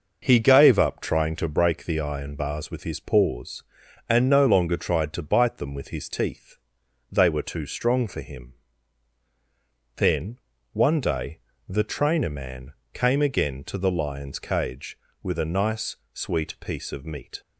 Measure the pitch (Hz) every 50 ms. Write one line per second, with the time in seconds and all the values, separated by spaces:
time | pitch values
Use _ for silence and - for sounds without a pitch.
0 | _ _ _ _ - - 127 117 110 131 131 139 156 143 110 95 82 73 - -
1 | - - - 80 80 80 80 - 95 80 76 85 85 87 82 - - - 80 78
2 | 76 73 73 71 71 71 69 69 73 71 73 73 71 - 80 78 - 82 78 -
3 | _ - - 107 98 80 64 62 62 - - - _ _ _ _ _ - - -
4 | _ - 117 120 127 131 139 139 143 127 104 92 87 82 85 85 - - 90 80
5 | 78 76 - - 78 - 104 117 123 120 _ - 82 69 71 69 67 - 85 76
6 | - - - - 117 82 64 - _ - - _ _ _ _ _ _ _ _ _
7 | _ _ - 98 92 87 78 76 71 - - 85 76 - - - - 117 123 127
8 | 120 107 - 78 62 - 73 64 62 64 64 _ _ _ _ _ _ _ _ _
9 | _ _ _ _ _ _ _ _ _ _ _ _ _ _ _ _ _ _ _ -
10 | 104 92 80 71 76 104 120 _ _ _ _ _ _ _ _ 104 117 147 165 151
11 | - 80 69 64 64 69 82 _ _ _ _ _ _ - 92 107 107 - - -
12 | 147 147 170 165 110 80 73 71 67 64 65 65 64 65 - _ _ _ _ -
13 | 123 123 135 143 147 139 123 92 78 71 67 69 71 - - 95 90 95 92 82
14 | 76 71 69 69 69 69 67 - - - 95 87 76 64 64 69 - - - _
15 | _ _ _ _ - 92 87 80 80 80 85 95 101 110 110 110 - - - _
16 | _ _ _ - - - 90 82 78 - - _ - - 82 71 - - 82 67
17 | 69 80 78 69 62 _ - - _ _ _